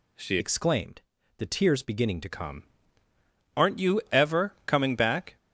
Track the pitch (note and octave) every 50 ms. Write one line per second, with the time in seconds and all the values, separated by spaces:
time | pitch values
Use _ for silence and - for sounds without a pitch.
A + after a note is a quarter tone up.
0 | _ _ _ - - - G2 F2 - - - - - E3+ D#3+ A2 - - - -
1 | _ _ _ _ _ _ _ _ A2 - - - D3 F#3 D3 C3 - - G#2+ G#2
2 | A#2+ A2 F#2 E2 D#2 F2+ - - F2 D2+ C#2+ D2 - _ _ _ _ _ _ _
3 | _ _ _ _ _ _ _ _ _ _ _ - D#3 G3 F#3 F3+ F#3 F3+ F#3+ G#3
4 | - _ - C3 D3 D3 D#3+ E3+ F#3+ G3+ - _ _ - - C#3+ C3+ C3+ B2+ A2
5 | A#2 A2+ B2+ F3 - - - _ _ _